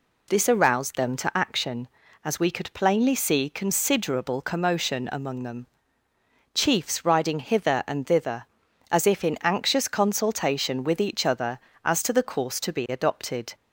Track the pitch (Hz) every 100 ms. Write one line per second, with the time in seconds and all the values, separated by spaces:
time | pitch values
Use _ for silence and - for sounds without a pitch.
0 | _ _ _ 202 - 226 147 123 139 -
1 | 123 127 - 185 - - 143 120 123 _
2 | _ - 156 - 175 - 170 - 190 208
3 | 254 262 - 147 139 - 196 - - 269
4 | 202 127 127 127 - 170 180 170 - 131
5 | 127 139 139 127 123 120 123 _ _ _
6 | _ _ _ _ _ - 294 220 - -
7 | 170 160 160 156 135 220 160 131 - 143
8 | 127 165 135 120 - _ _ _ _ 170
9 | 202 196 170 151 170 190 - 269 - -
10 | 202 202 214 - 151 139 - 131 131 170
11 | 208 - 143 127 120 123 _ _ - 170
12 | - 247 247 - 127 - - 156 120 127
13 | 156 - - 123 117 - _